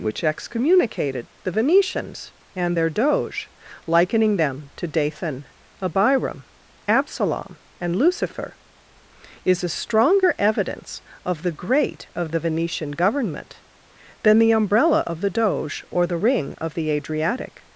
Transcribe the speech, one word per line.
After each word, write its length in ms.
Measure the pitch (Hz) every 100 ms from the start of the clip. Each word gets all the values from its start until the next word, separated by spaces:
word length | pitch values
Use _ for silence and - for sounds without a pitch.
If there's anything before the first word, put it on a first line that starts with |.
which 220 | 95 -
excommunicated 1040 | 165 156 - 226 277 370 233 - 143 131 156 _
the 80 | 185
Venetians 800 | 185 262 381 381 - - - - _ _
and 200 | 185 175
their 160 | 175 165
doge, 600 | 156 277 185 120 - - _ - - -
likening 500 | 165 180 220 220 202
them 340 | 147 135 143 -
to 100 | 165
Dathan, 600 | 156 147 - 170 135 - _ - _
Abiram, 640 | 185 190 226 262 147 - - _ _ _ -
Absalom, 720 | 233 285 - 196 127 - 160 _ _
and 160 | 175 175
Lucifer, 600 | 311 - 170 - - - _ _ _ - _ - - -
is 180 | 185 185
a 60 | 175
stronger 680 | - - 214 262 392 370 -
evidence 640 | 202 220 180 - - - - -
of 180 | 175 160
the 100 | 170
great 540 | 156 175 269 277 - -
of 160 | 175 165
the 80 | 160
Venetian 540 | 160 160 165 - 147
government 680 | 147 185 277 220 147 - - - _ _ - - -
than 160 | 214 220
the 140 | 226
umbrella 500 | 220 208 208 320 180 -
of 140 | 165
the 100 | 196
doge 540 | 202 220 139 143 - -
or 160 | 180 175
the 120 | 170
ring 380 | 208 247 143 -
of 140 | 160
the 160 | 165 156
Adriatic. 720 | 147 139 156 160 247 - - -